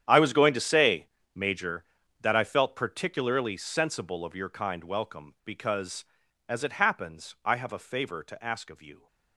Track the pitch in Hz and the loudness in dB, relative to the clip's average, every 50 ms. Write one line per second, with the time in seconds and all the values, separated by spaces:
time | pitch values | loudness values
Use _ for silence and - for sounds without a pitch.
0 | _ - 120 151 160 139 120 147 143 151 143 117 - - - 156 147 120 92 78 | _ 8 8 8 8 6 6 6 6 6 6 2 -2 4 4 6 6 6 4 0
1 | - _ _ _ _ _ _ 92 98 98 98 87 90 87 85 85 _ _ _ _ | -6 _ _ _ _ _ _ -4 -2 -2 -2 -2 -4 -6 -6 -8 _ _ _ _
2 | _ _ _ _ - 110 110 113 107 - - 143 135 131 - - 123 110 _ - | _ _ _ _ 0 2 2 2 2 2 2 0 0 0 -2 -6 -6 -6 _ -6
3 | - 180 - 147 127 120 123 135 123 110 98 90 - - - 160 160 156 - - | -6 -4 -4 -2 -2 0 0 0 -2 -2 -6 -8 -10 -4 -2 -2 -2 -2 -2 -8
4 | 101 85 90 85 85 85 87 92 95 92 - - 107 98 90 85 82 85 98 104 | -8 -8 -8 -6 -6 -8 -8 -8 -10 -10 -8 -6 -6 -6 -6 -6 -8 -6 -4 -4
5 | 110 _ - 76 73 73 _ _ _ 110 101 - - 110 104 101 95 90 - - | -4 _ -10 -18 -18 -18 _ _ _ -16 -14 -6 -2 -2 -2 -2 -4 -6 -10 -14
6 | - _ _ _ _ _ _ _ _ - 120 117 139 139 - - 202 220 190 - | -14 _ _ _ _ _ _ _ _ -8 -6 -4 -4 -6 0 0 0 0 0 -2
7 | 95 82 80 78 - - - _ _ 104 120 123 127 117 110 90 - - - 127 | -10 -12 -12 -16 -18 -18 -20 _ _ -2 -2 -2 -2 -10 -10 -12 -10 -8 -6 -6
8 | 139 - 90 80 76 - - - 113 117 113 - - - 78 _ 76 73 73 73 | -6 -6 -8 -12 -10 -12 -16 -12 -8 -8 -8 -8 -10 -18 -20 _ -20 -20 -20 -20
9 | _ _ _ _ _ _ _ | _ _ _ _ _ _ _